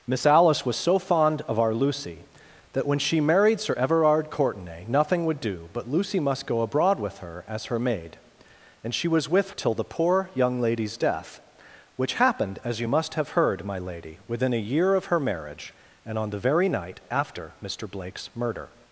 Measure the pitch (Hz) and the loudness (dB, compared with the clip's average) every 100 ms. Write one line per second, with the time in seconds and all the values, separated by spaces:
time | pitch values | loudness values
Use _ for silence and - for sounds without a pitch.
0 | - 127 147 156 175 147 127 113 - 185 | -2 2 6 8 6 4 0 0 2 2
1 | - 170 156 151 - 110 113 113 139 - | 2 2 4 0 -2 2 2 2 0 -2
2 | - 80 - - - - - 135 131 143 | -8 -12 -18 -20 -20 -20 -6 -4 0 0
3 | - 160 147 180 214 220 - 127 131 165 | 0 2 4 4 4 2 -2 0 2 4
4 | 156 151 151 - 135 98 87 82 101 135 | 6 4 0 0 0 0 -12 -12 0 2
5 | 151 175 165 147 110 90 82 120 117 151 | 2 2 0 -2 -4 -4 -8 -8 -2 -2
6 | 196 190 143 131 - 117 113 147 180 180 | 0 0 0 -2 -2 -2 0 2 2 2
7 | 104 - 87 85 - 110 - 117 123 101 | -4 -6 -12 -12 -8 -8 -4 -2 0 -2
8 | 82 - - _ - - - _ - - | -6 -16 -20 _ -20 -20 -20 _ -6 -2
9 | 175 160 131 185 202 - 123 110 107 - | 2 2 4 2 0 -2 -2 -2 -4 0
10 | 165 185 185 127 127 127 117 113 107 - | 2 2 0 0 0 2 0 0 -2 0
11 | 151 80 - - - - - - - - | 0 0 -8 -18 -20 -20 -20 -20 -16 -4
12 | 127 - 247 - 98 98 120 113 117 143 | -4 2 2 2 -2 -2 -6 -2 0 0
13 | 160 - 147 - 139 95 98 95 90 85 | 0 -4 -2 2 2 0 -4 -6 -6 -8
14 | 80 78 - 117 127 120 104 143 190 190 | -12 -16 -6 0 0 0 0 0 2 2
15 | - 170 131 87 76 73 - - - _ | 2 0 0 -2 -6 -12 -16 -18 -20 _
16 | 110 110 107 101 117 160 190 113 87 92 | -6 -4 -2 0 2 2 2 0 -4 -14
17 | - 127 147 - 82 - 101 - 104 98 | -4 -4 -2 -8 -12 -10 -10 -8 -8 -8
18 | 92 - - 117 120 85 71 - - | -10 -10 -12 -4 -4 -4 -10 -18 -20